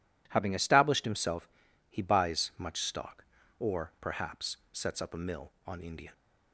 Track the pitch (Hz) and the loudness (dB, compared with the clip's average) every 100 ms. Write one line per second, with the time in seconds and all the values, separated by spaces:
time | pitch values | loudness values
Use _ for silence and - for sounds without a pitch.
0 | _ _ _ 113 98 95 - 143 147 135 | _ _ _ 0 2 -2 6 6 6 2
1 | 117 104 - 82 - _ _ _ _ - | 0 -2 -2 -4 -8 _ _ _ _ -6
2 | 90 101 87 80 - - 90 - - - | 4 6 6 0 -4 -6 -8 -4 -4 -6
3 | - - _ _ _ _ 113 90 80 _ | -10 -14 _ _ _ _ -2 -2 -4 _
4 | - - 80 - - - _ - 92 - | -6 -4 -6 -6 -10 -10 _ -4 -4 -4
5 | 90 85 87 80 71 _ - 87 85 80 | -6 -4 -4 -6 -10 _ -12 -10 -10 -12
6 | 76 - _ _ _ | -14 -20 _ _ _